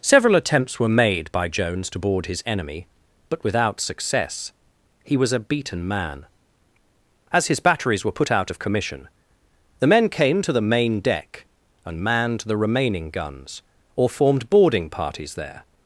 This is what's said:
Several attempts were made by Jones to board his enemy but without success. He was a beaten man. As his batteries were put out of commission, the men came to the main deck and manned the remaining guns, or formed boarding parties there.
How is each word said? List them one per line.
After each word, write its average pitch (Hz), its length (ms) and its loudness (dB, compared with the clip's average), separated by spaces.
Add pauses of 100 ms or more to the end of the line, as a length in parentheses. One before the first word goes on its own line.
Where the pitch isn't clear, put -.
Several 240 340 6
attempts 135 440 0
were 117 100 2
made 107 420 2
by 87 160 0
Jones 90 440 -4
to - 80 -8
board 95 300 -2
his 90 200 -6
enemy 85 400 -6 (420)
but - 140 -6
without 110 360 0
success. - 760 -6 (520)
He 143 100 -2
was 127 180 2
a 123 60 0
beaten 107 480 -6
man. 87 380 -6 (1040)
As 175 180 2
his 139 100 0
batteries 131 440 0
were 101 100 -2
put - 180 -2
out 98 200 0
of - 100 -10
commission, 98 500 -4 (720)
the 131 60 4
men 214 220 6
came 160 340 2
to 160 100 -2
the 120 80 2
main 113 400 2
deck - 440 -4 (400)
and 85 160 -8
manned 117 460 0
the 110 100 -2
remaining 107 540 0
guns, 69 520 -10 (340)
or 127 120 2
formed 139 400 0
boarding 131 400 4
parties 76 460 -8
there. 71 320 -12 (180)